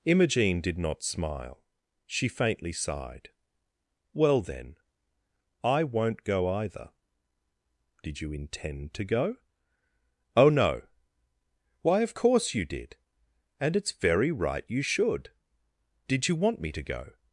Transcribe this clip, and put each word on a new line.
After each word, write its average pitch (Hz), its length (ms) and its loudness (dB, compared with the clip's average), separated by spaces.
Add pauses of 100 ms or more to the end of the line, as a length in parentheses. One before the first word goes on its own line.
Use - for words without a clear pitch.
Imogene 127 580 4
did 82 160 -2
not 80 260 -4
smile. 69 600 -6 (420)
She - 220 -4
faintly 110 460 -2
sighed. 67 560 -8 (840)
"Well, 147 280 4
then, 64 360 -10 (880)
I 139 200 2
won't 113 400 -2
go 92 240 0
either." 98 440 -6 (1120)
"Did 76 160 -10
you 76 140 -6
intend 73 600 -10
to 107 80 -6
go?" 131 340 -2 (1000)
"Oh 143 140 10
no!" 95 380 2 (960)
"Why, 185 200 2
of 233 160 -4
course - 400 2
you 95 100 0
did, 64 320 -10 (640)
and 156 160 -2
it's 202 160 -2
very 95 400 2
right 76 360 -2
you 127 140 -4
should. - 500 -2 (760)
Did 131 220 -2
you 175 60 0
want 202 260 0
me 80 100 -4
to 71 120 -8
go?" 62 320 -8 (180)